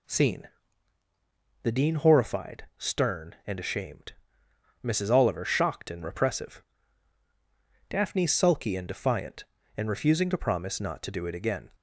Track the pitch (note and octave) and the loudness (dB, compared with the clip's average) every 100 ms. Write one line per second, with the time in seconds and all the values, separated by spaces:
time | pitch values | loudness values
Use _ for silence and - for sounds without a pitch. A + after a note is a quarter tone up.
0 | _ - C#3 - - _ _ _ _ _ | _ 0 0 0 -14 _ _ _ _ _
1 | _ _ _ _ _ _ A#2 A#2 D3+ D#3+ | _ _ _ _ _ _ -2 2 0 4
2 | D#3+ D3 A#2 F#2+ F2+ - - _ - - | 8 6 6 -4 -6 -14 -16 _ -6 0
3 | B2+ F2+ D#2+ - - F#2+ - G#2+ F2 - | 0 -2 -10 -14 -8 -6 -4 -6 -6 -14
4 | - - _ _ _ _ _ _ B2 G#2+ | -18 -20 _ _ _ _ _ _ -4 -2
5 | G2+ B2+ A#2+ E2+ F2+ - E3 - - E2+ | 4 6 4 2 -4 0 0 -2 -10 -8
6 | E2 - C3+ - - - _ _ _ _ | -8 0 0 0 -10 -14 _ _ _ _
7 | _ _ _ _ _ _ _ _ _ F#3 | _ _ _ _ _ _ _ _ _ -4
8 | G3 F#3+ E3+ - F3+ D#3 A2 F#2 F2 F2+ | -2 0 0 4 4 2 -2 -4 -6 -2
9 | C3+ A2 D#2 - - _ _ - A2 G2+ | 0 0 -4 -14 -20 _ _ -6 -4 0
10 | D3+ D#3+ F#3 F3 - F2 F#2 - G2+ D#2 | 2 2 0 0 0 0 -2 -4 -6 -6
11 | - F#2+ E2+ F2 G#2+ F#2 A1+ _ | -6 -4 -4 -2 -2 -4 -8 _